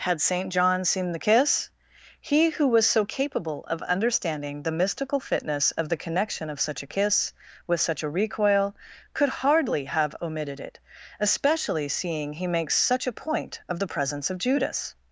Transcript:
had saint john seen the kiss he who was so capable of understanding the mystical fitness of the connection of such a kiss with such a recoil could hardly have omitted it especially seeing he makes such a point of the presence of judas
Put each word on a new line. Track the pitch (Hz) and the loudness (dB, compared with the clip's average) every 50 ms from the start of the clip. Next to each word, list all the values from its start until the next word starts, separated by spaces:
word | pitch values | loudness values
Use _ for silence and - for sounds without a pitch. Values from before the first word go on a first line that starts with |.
| - | 2
had | 185 175 151 | 0 0 0
saint | - - 180 180 190 196 | 0 0 0 0 -2 0
john | 175 185 180 185 185 185 185 | 2 4 4 4 2 2 0
seen | - - 185 185 180 | 0 0 0 0 -2
the | 170 | -2
kiss | 165 - 214 214 233 285 285 - - - - _ _ _ _ _ - - - - _ | -2 2 4 6 6 6 4 0 -2 -2 -8 _ _ _ _ _ -20 -20 -20 -20 _
he | - - 285 302 330 330 | -4 2 4 4 4 4
who | 311 - 302 262 | 2 2 2 4
was | 233 226 214 - | 6 4 4 4
so | - 226 208 | 2 2 2
capable | - - - 277 285 - 269 160 160 151 143 - | 0 0 -2 -2 0 -2 -4 -2 -2 -6 -6 -4
of | - 170 160 - | -4 -4 -4 -2
understanding | - 180 190 208 240 233 - - 170 156 147 143 143 143 147 143 | -2 0 2 2 0 0 0 -2 -2 -2 -2 -4 -6 -6 -4 -4
the | 160 | -2
mystical | 160 160 180 196 - - 277 269 - 269 | 0 2 0 0 0 -4 -4 -2 -2 -4
fitness | - - 180 151 - 147 147 143 - - - | -2 -2 -2 -2 0 -2 -2 0 0 0 0
of | - 160 147 | -2 -2 -2
the | 165 156 | -4 -4
connection | - 165 165 175 214 - - - 160 156 | -2 -2 0 0 0 -2 -4 -6 -6 -6
of | 147 143 | -4 -4
such | - - 147 - | -4 -4 -4 -8
a | 139 - | -10 -6
kiss | - 190 202 208 202 - - - _ _ - - - - _ | -2 0 0 2 2 0 -2 -4 _ _ -20 -20 -20 -18 _
with | - 175 160 | -2 0 0
such | - - 156 - - | 2 -2 -2 -2 -2
a | 147 | -2
recoil | 147 180 214 214 - - 208 208 202 202 196 202 202 - - - - - - _ | 0 0 -2 -2 0 2 2 4 4 4 2 0 -4 -10 -20 -20 -20 -20 -20 _
could | _ - 285 262 | _ 0 0 0
hardly | - - - 277 302 320 294 226 170 147 135 | 0 0 2 4 4 4 4 2 0 -2 -2
have | 135 135 160 151 147 - - | 0 0 0 0 0 -2 -6
omitted | 175 160 156 156 151 143 139 139 | -6 -4 -4 -4 -4 -6 -6 -8
it | - - _ - _ _ - - - - - - | -10 -10 _ -16 _ _ -20 -20 -20 -20 -4 -2
especially | 208 208 - - - 277 320 320 - - 180 156 147 | 0 0 0 2 4 2 2 2 0 0 0 0 0
seeing | 143 - - - 175 160 156 147 147 147 | -2 -4 -4 -2 -2 -2 -2 -2 -4 -4
he | 156 180 | -2 -2
makes | 180 170 165 165 147 - | 0 2 0 0 0 0
such | - - - 254 254 - | 0 2 2 0 0 0
a | 254 214 | -4 -6
point | - - 311 294 165 143 - - - - | -4 -4 -2 -2 -2 -2 -6 -12 -14 -6
of | - 175 170 | -6 -2 -2
the | 196 175 | -2 -2
presence | - 160 139 135 147 147 143 - | 0 -2 -2 -2 -2 -4 -4 -4
of | 185 | -4
judas | 180 - 247 269 294 139 - - - - - - _ _ _ | -2 0 0 2 2 0 -2 -2 -6 -8 -8 -12 _ _ _